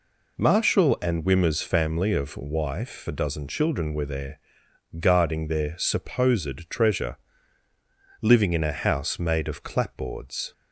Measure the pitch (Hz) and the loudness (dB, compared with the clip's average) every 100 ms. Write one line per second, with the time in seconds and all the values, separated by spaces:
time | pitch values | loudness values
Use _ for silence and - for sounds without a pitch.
0 | _ _ _ - 110 202 - 202 160 - | _ _ _ 0 2 4 4 4 4 2
1 | 87 85 82 92 85 76 - 87 80 80 | 0 0 4 4 4 0 0 0 0 0
2 | 101 87 69 - 71 78 73 76 120 - | 0 0 -2 -8 -4 -2 -2 -4 -8 -8
3 | - 76 76 76 71 - 156 117 78 76 | -8 -2 -2 -2 -8 -2 -2 0 -2 -2
4 | 71 69 67 67 _ _ _ _ _ 82 | -2 -4 -6 -12 _ _ _ _ _ 0
5 | 92 90 82 80 78 78 76 78 - 90 | 4 4 2 0 -2 -2 -2 -4 -4 -4
6 | - - 127 113 71 65 82 - 110 101 | -4 0 2 2 -2 -8 -12 0 2 2
7 | 60 - _ _ _ _ _ _ _ _ | -6 -8 _ _ _ _ _ _ _ _
8 | _ - 107 117 98 85 78 73 107 73 | _ -4 4 6 6 0 -2 -2 0 0
9 | 69 - 85 80 78 73 - - 120 - | -4 -4 0 0 -2 -6 -4 -4 -4 -4
10 | 65 58 57 - - _ _ | -6 -6 -10 -10 -12 _ _